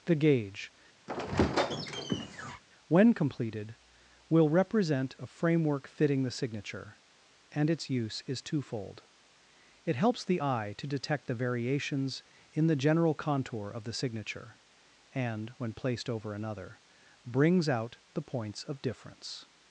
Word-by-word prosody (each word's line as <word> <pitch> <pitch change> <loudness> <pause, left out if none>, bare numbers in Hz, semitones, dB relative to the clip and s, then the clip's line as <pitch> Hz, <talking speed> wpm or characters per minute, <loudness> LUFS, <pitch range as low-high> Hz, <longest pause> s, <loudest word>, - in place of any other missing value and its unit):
The 170 - +5
gauge, 130 -10 +2 2.2
when 205 +8 +9
completed, 115 - -3 0.5
will 160 -1 +7
represent 170 - +3
a - - -10
framework 155 0 +1
fitting 140 -3 +2
the 125 - -1
signature, 110 - -7 0.5
and 150 +2 +2
its 160 -3 -1
use 120 -5 -2
is 130 -4 -4
twofold. 120 - -6 0.8
It 165 - +2
helps 240 +4 +3
the 180 -4 +1
eye 115 -8 -1
to 150 - -8
detect 145 +1 -3
the 130 - -1
variations 130 +2 -1 0.3
in 155 +1 +2
the 160 -2 +4
general 155 +3 +5
contour 130 -8 -3
of 115 0 -10
the 115 - -7
signature, 110 -3 -5 0.5
and, 115 -3 -4
when 115 -4 -5
placed 125 -1 -3
over 110 -3 -4
another, 105 -3 -9 0.5
brings 155 +7 +5
out 115 -4 -1 0.2
the - - -3
points 110 -8 -6
of 145 -3 -9
difference. 125 -6 -8
135 Hz, 130 wpm, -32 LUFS, 115-155 Hz, 2.2 s, when